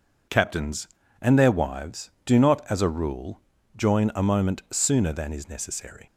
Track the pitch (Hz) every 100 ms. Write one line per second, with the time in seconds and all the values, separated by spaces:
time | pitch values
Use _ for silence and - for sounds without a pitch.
0 | _ _ _ - 90 82 73 73 - _
1 | _ _ 131 135 131 90 69 67 71 -
2 | - _ - 120 139 143 - 98 95 80
3 | 78 65 80 104 _ _ _ - 110 104
4 | 107 98 98 101 95 95 _ - - 139
5 | 87 78 76 76 73 69 - - - -
6 | -